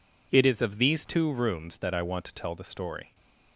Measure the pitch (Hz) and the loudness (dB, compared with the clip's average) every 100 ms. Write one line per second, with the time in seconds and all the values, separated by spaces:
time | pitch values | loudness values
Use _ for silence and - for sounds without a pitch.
0 | _ _ _ 135 131 120 110 104 131 156 | _ _ _ 6 6 2 -2 2 2 2
1 | - 170 160 127 120 85 82 - 92 90 | -2 0 0 0 0 -2 -6 -6 -2 -2
2 | 87 90 - - 90 82 90 - 90 78 | -2 -4 -6 -8 -6 -6 -10 -8 -6 -6
3 | - _ _ _ _ | -12 _ _ _ _